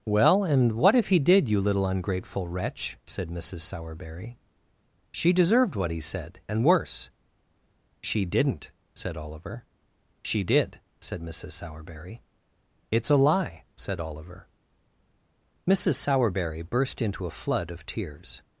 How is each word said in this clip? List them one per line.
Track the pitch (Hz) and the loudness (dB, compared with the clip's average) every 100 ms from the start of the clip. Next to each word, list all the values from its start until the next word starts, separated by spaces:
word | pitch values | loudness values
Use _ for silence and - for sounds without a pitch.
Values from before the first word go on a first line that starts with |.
"Well, | - 104 131 196 | 2 4 6 4
and | 190 139 120 | 4 4 4
what | 110 165 | 4 4
if | 240 - | 4 4
he | 185 | 2
did, | 143 196 127 | 6 4 4
you | 101 | 2
little | 98 98 | 4 2
ungrateful | 95 95 90 92 - 98 87 | 2 0 0 -2 -2 -6 -4
wretch?" | 90 107 - - - | -4 -4 -4 -6 -8
said | - - 82 | -10 -6 -4
Missus | 85 - 85 | -4 -6 -4
Sowerberry. | - 85 82 80 80 82 110 120 _ _ _ _ _ _ _ | -6 -6 -8 -8 -10 -10 -10 -14 _ _ _ _ _ _ _
"She | - 170 | 0 2
deserved | 180 175 240 240 | 4 4 4 2
what | 110 85 | 0 -2
he | 82 | -2
said, | - 92 80 - - | -2 -4 -8 -14 -4
and | 110 | 2
worse." | 131 180 87 - - _ _ _ _ _ _ _ _ _ | 4 4 0 -8 -10 _ _ _ _ _ _ _ _ _
"She | - 110 | -4 -2
didn't" | 90 101 139 82 - _ _ | 0 0 0 -2 -10 _ _
said | - 92 | -8 -6
Oliver. | 80 76 78 87 117 _ _ _ _ _ _ | -6 -8 -8 -8 -10 _ _ _ _ _ _
"She | - 107 | -2 -2
did," | 92 135 120 - _ _ | 2 0 0 -10 _ _
said | - 90 | -10 -8
Missus | 82 - 85 | -6 -8 -8
Sowerberry. | - 82 78 80 78 82 117 _ _ _ _ _ _ _ | -8 -8 -10 -12 -12 -12 -14 _ _ _ _ _ _ _
"It's | 113 - | -2 4
a | |
lie!" | 147 135 185 123 82 _ - | 4 6 4 -2 -10 _ -8
said | - 90 | -6 -4
Oliver. | 80 76 85 87 - _ _ _ _ _ _ _ _ _ _ _ - | -4 -8 -10 -16 -18 _ _ _ _ _ _ _ _ _ _ _ 0
Missus | 190 - - | 2 4 2
Sowerberry | - 135 117 92 82 80 | 2 2 2 0 -2 -4
burst | 82 120 135 - | -4 -2 -2 -2
into | 110 - 90 | -4 -2 -8
a | - | -6
flood | - 120 85 | -2 -2 -2
of | 87 | -8
tears. | - - 85 73 - - _ _ | -8 -8 -8 -8 -12 -12 _ _